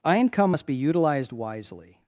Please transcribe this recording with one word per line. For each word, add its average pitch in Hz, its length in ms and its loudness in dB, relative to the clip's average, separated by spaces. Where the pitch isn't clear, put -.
INCOME 202 500 4
MUST 160 160 -2
BE 139 80 -4
UTILIZED 143 580 0
WISELY. 107 640 -12